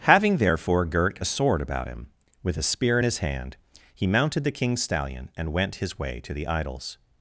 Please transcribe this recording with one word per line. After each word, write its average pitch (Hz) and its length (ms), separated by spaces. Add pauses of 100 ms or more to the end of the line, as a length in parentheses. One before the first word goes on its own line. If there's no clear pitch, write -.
Having, 202 320
therefore, 90 480
girt 85 340
a - 60
sword 131 360
about 65 280
him, 58 180 (380)
with 87 120
a 76 60
spear 120 380
in 117 40
his 120 160
hand, 65 380 (380)
he - 100
mounted 139 380
the 143 80
king's 123 320
stallion, 67 520
and 80 180
went 95 240
his - 200
way 60 240
to - 140
the 73 120
idols. 69 520 (220)